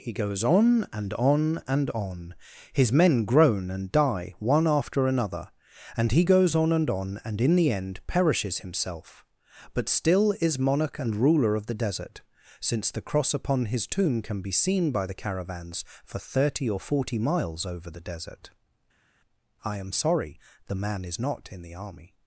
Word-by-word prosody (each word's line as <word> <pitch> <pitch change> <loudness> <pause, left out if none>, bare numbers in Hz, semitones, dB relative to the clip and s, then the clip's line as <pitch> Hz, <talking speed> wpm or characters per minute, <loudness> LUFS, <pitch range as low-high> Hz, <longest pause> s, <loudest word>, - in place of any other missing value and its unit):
He 120 - -8
goes 100 -1 -2
on 220 - +4
and 105 -2 -6
on 150 +7 +1
and 135 +1 -1
on, 90 -5 -7 0.4
his 130 -4 +3
men 150 -7 +4
groan 115 -7 +4
and 95 0 -7
die, 105 -12 0
one 145 +9 +2
after 145 -3 0
another, 120 -7 -3 0.5
and 115 -1 0
he 170 +6 +4
goes 185 -2 +5
on 160 0 +2
and 160 -1 +1
on, 95 +1 -5
and 110 -1 -6
in 150 +9 +4
the 165 -6 +3
end 95 -2 -8
perishes 150 - +1
himself, 90 -2 -2 0.5
but - - -3
still 200 +6 +5
is 165 -8 +1
monarch 140 +3 -1
and 115 -7 -3
ruler 130 -2 +3
of 105 -1 -4
the 115 -1 -7
desert, 105 -5 -4 0.4
since 110 -3 +3
the - - -10
cross 150 -2 +4
upon 130 -5 -2
his 120 -5 +2
tomb 165 -12 -1
can 105 -3 -7
be 100 +1 -8
seen 180 - +3
by 95 -5 -2
the 95 -1 -11
caravans 90 -3 -5 0.2
for - - -9
thirty 140 -1 -2
or 100 -3 -3
forty 135 -3 -3
miles 110 - -2
over 90 -2 -9
the 85 +1 -17
desert. 85 -2 -11 1.1
I 105 -1 -5
am 95 0 -8
sorry 160 - +2 0.3
the 100 - -6
man 100 -1 -5
is 85 -1 -4
not 130 -3 -6
in 90 - -14
the 85 0 -16
army. 95 -1 -15
115 Hz, 180 wpm, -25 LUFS, 95-150 Hz, 1.1 s, goes